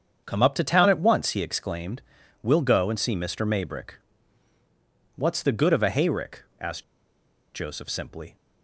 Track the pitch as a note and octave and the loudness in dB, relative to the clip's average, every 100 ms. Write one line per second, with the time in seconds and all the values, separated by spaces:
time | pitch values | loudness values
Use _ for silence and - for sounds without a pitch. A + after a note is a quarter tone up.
0 | _ _ - G#2 C3+ - D3 F3+ F#3 E3+ | _ _ -6 2 2 2 2 4 4 4
1 | F#3+ D#3 - G2+ E2 - G2 E2+ F2 A#2+ | 2 2 0 -4 -4 -4 -4 -4 -6 -8
2 | _ _ _ _ G#2+ D#3+ B2 G#2 F#2+ A2+ | _ _ _ _ 2 2 4 4 4 -2
3 | - F#2+ F2 - G#2+ G#2 D#2+ C#2+ - - | -2 -2 -4 -2 -2 0 -2 -8 -12 -20
4 | _ _ _ _ _ _ _ _ _ _ | _ _ _ _ _ _ _ _ _ _
5 | _ - D3 - D3 G#2+ E3 C#3+ G2+ G#2+ | _ -4 -2 0 -2 2 2 4 2 2
6 | F3 G2 - - _ _ F2 E2+ _ _ | 0 -2 -6 -14 _ _ -8 -8 _ _
7 | _ _ _ _ _ - D#2 - - - | _ _ _ _ _ -8 -8 -8 -8 -8
8 | D2+ E2 D2+ _ _ _ | -8 -10 -14 _ _ _